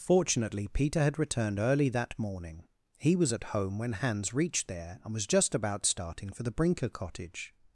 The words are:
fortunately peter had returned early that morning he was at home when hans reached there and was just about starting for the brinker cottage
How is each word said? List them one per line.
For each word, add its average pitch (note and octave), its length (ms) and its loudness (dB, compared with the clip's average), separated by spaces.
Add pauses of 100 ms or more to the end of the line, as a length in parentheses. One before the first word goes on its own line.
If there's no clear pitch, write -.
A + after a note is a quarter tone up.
fortunately A2+ 640 2
peter D3 320 0
had D3 200 2
returned G#2+ 400 0
early C#3 300 4
that A#2+ 280 -2
morning F2 500 -8 (300)
he E3 180 4
was E3+ 160 4
at - 220 -4
home G2 240 0
when A#2 160 -4
hans G#2 400 -2
reached D#3+ 340 0
there E2+ 360 -10
and G#2+ 100 -8
was A2 140 -4
just F#3 260 4
about G#2 320 -2
starting F2+ 460 -2
for - 100 -12
the A#2 80 -2
brinker D#3 400 0
cottage - 640 -10 (220)